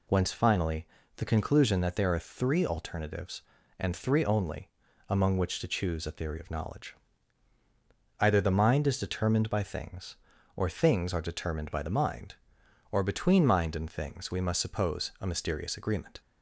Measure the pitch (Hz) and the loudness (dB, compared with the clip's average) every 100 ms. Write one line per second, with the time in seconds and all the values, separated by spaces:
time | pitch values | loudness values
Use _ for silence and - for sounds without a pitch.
0 | _ 98 92 - 117 98 80 80 - _ | _ 2 2 2 4 4 2 -2 -8 _
1 | _ - - 110 - 147 123 95 90 - | _ -8 2 2 4 4 4 4 0 0
2 | 95 85 - - 127 165 170 82 - 85 | 2 0 -4 -4 -2 0 0 -4 -6 -8
3 | 78 85 87 - _ _ _ - 92 - | -6 -8 -10 -12 _ _ _ -6 -4 -4
4 | - 147 101 107 85 85 - _ _ _ | 0 2 4 0 0 -6 -12 _ _ _
5 | - 101 95 95 90 - - - 92 82 | -2 2 4 2 0 -2 -6 -4 -2 -2
6 | 76 - 78 78 - 80 - - - - | -6 -6 -6 -6 -6 -6 -6 -10 -16 -18
7 | _ _ _ _ _ _ _ _ _ _ | _ _ _ _ _ _ _ _ _ _
8 | _ _ 107 104 95 95 107 139 143 127 | _ _ 4 4 4 4 4 4 2 -2
9 | 98 - 110 110 110 107 101 - - 90 | -6 0 2 2 2 0 -2 -6 -8 -12
10 | - - _ _ _ - 90 - 165 104 | -14 -18 _ _ _ -4 -4 2 2 4
11 | 87 87 82 - 87 78 76 76 76 113 | 0 -4 -4 -6 -4 -4 -4 -4 -2 -2
12 | 147 - 90 - _ _ _ _ _ 101 | -2 -4 -14 -18 _ _ _ _ _ -2
13 | 95 - - 190 143 92 82 80 80 - | -2 0 4 6 6 4 2 -4 -6 -6
14 | 76 85 - 92 90 87 - - 90 78 | -8 -8 -6 -2 -2 -2 -4 -2 -2 -2
15 | - - 95 85 - 78 - - - 101 | -8 -6 -4 -4 -4 -4 -6 -6 -4 -4
16 | - - _ _ | -6 -20 _ _